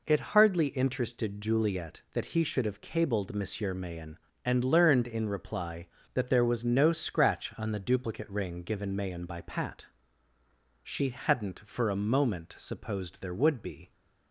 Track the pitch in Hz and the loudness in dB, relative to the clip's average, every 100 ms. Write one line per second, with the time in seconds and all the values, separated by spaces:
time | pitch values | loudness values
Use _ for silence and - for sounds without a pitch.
0 | - 151 - 214 214 180 147 131 131 - | 2 0 4 6 6 4 0 2 0 0
1 | 117 - 107 101 104 113 107 92 82 - | -4 -2 -4 -2 0 2 2 0 -6 -12
2 | _ 120 - 165 160 - 110 98 - 165 | _ -6 -2 -2 0 0 -2 -6 -6 -2
3 | 165 110 98 101 98 - 101 92 92 82 | 0 0 0 -4 -4 -2 -4 -2 -6 -6
4 | 80 76 _ _ 131 123 127 160 170 131 | -10 -14 _ _ 0 2 4 6 6 4
5 | 117 113 110 98 - 104 85 82 85 _ | 2 -2 -2 -2 -4 -4 -4 -8 -12 _
6 | _ - 127 127 120 117 120 123 156 165 | _ -4 2 4 4 2 2 4 4 2
7 | - - 123 - - - 110 107 98 123 | -2 2 2 2 -8 -6 -4 -2 0 0
8 | 120 - 98 101 95 87 87 104 101 98 | 0 -6 -6 -4 -2 -6 -4 -4 -2 -2
9 | 98 87 87 87 - - 120 - - _ | -2 -4 -6 -8 -8 -6 -6 -8 -20 _
10 | _ _ _ _ _ _ _ _ - - | _ _ _ _ _ _ _ _ -10 -2
11 | 135 123 - 131 104 90 - - 113 98 | -2 -2 0 0 0 -6 -10 -2 0 2
12 | 104 131 135 90 82 - - 113 - 98 | 2 2 2 0 -8 -10 -8 -6 -4 -4
13 | 90 - 92 90 151 135 92 71 90 _ | -6 -8 -6 2 2 2 -8 -10 -18 _
14 | _ _ _ | _ _ _